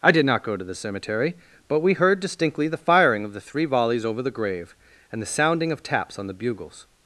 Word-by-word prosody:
I 185 Hz, -, +10 dB
did 160 Hz, -5 st, +4 dB
not 135 Hz, -, +2 dB
go 105 Hz, -2 st, -4 dB
to 95 Hz, -, -9 dB
the 95 Hz, 0 st, -10 dB
cemetery, 105 Hz, -, -4 dB, 0.3 s
but 150 Hz, +2 st, +1 dB
we 190 Hz, +3 st, +5 dB
heard 185 Hz, +3 st, +4 dB
distinctly 165 Hz, -6 st, -1 dB
the 165 Hz, +1 st, -4 dB
firing 160 Hz, -, +5 dB
of 105 Hz, -1 st, -10 dB
the 105 Hz, -, -11 dB
three 150 Hz, +10 st, -3 dB
volleys 120 Hz, -5 st, +1 dB
over 115 Hz, +3 st, -3 dB
the 135 Hz, -, -2 dB
grave 95 Hz, -7 st, -6 dB, 0.4 s
and 110 Hz, -, -7 dB
the 105 Hz, -, -8 dB
sounding 165 Hz, +2 st, +2 dB
of 150 Hz, -, -6 dB
taps -, -, -3 dB
on 100 Hz, -1 st, -8 dB
the 95 Hz, -, -8 dB
bugles. 115 Hz, +3 st, -8 dB
135 Hz, 240 wpm, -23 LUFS, 105-165 Hz, 0.4 s, I